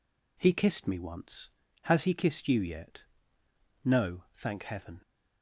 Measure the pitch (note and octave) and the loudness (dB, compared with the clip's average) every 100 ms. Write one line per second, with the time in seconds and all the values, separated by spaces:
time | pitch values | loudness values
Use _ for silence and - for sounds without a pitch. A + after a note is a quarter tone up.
0 | _ _ _ _ F#3 E3+ G#3 - - F#2 | _ _ _ _ 2 4 0 0 -4 -4
1 | F2 F2+ - - - _ _ _ - E3+ | -6 -12 -12 -16 -16 _ _ _ 2 2
2 | F#3 F3 F3 - - A#2+ F2 D#2+ - - | 4 2 0 0 0 0 0 -6 -12 -20
3 | _ _ _ _ _ _ _ _ C3 B2+ | _ _ _ _ _ _ _ _ 2 2
4 | F#2+ F2 _ _ A#2 G2+ - G2+ - F2 | 2 -6 _ _ -8 -8 -8 -10 -10 -18
5 | _ _ _ _ | _ _ _ _